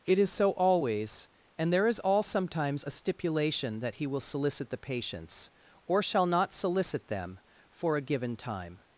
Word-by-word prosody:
It 185 - +5
is 200 -2 +5
so 195 +1 +4
always, 130 - +1 0.3
and 165 +1 +1
there 190 +5 +5
is 235 -1 +2
all 195 +2 +4
sometimes 165 -8 -1
a 145 - -5
stipulation 150 - -1
that 120 -4 -4
he 145 - -3
will 140 0 -3
solicit 140 -1 -3
the - - -5
patients, 115 - -7 0.4
or 190 +4 +3
shall 190 -2 +3
not 175 +2 +2
solicit 180 -6 -1
them 95 -2 -6 0.3
for 165 -4 0
a - - 0
given 125 -4 -2
time. 95 -6 -8
150 Hz, 175 wpm, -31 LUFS, 120-185 Hz, 0.4 s, It